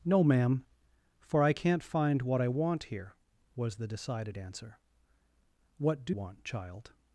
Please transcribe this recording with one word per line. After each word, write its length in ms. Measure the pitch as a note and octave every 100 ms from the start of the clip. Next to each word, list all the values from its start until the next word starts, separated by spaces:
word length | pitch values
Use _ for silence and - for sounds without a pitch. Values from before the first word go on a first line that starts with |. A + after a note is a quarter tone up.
"No, 200 | E3+ F#3+
ma'am, 420 | D3+ B2+ B2 C3 - _ _ _ _ _
for 240 | - D#3
I 100 | D3
can't 320 | D3 F3 F3
find 380 | - D#3+ D3 C#3+
what 200 | B2+ B2+
I 60 | B2
want 360 | C3 E3 E3
here," 320 | - G#2 F#2+ _ _ _ _ -
was 200 | A#2 G#2
the 120 | A2
decided 500 | A2 - A2+ G#2+ G2
answer. 400 | F#2 - A2+ - _ _ _ _ _ _ _ _ _ _
"What 260 | D3 D3 A#2+
do 100 |
want, 340 | G2 F#2+ G2+
child?" 480 | - A2 F2+ F2+ - _ _